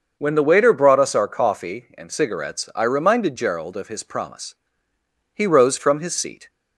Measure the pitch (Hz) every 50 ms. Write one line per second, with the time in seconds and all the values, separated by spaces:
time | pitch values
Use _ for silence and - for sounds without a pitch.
0 | _ _ _ _ 139 147 156 151 143 147 170 202 220 240 196 127 143 139 135 135
1 | 139 - - 123 104 101 - - 123 110 95 - - 87 95 120 120 _ _ -
2 | 85 87 - - 156 117 98 82 71 76 80 - - - - - 113 120 131 143
3 | 156 196 226 247 208 160 131 117 120 104 87 82 80 90 95 101 90 - 110 101
4 | - _ - 123 95 71 58 - - - _ _ _ _ _ _ _ _ _ _
5 | _ _ _ _ _ _ _ - 208 202 156 139 123 135 139 - - 143 143 151
6 | 165 175 - - - 69 55 _ - _ _ _ _ _ _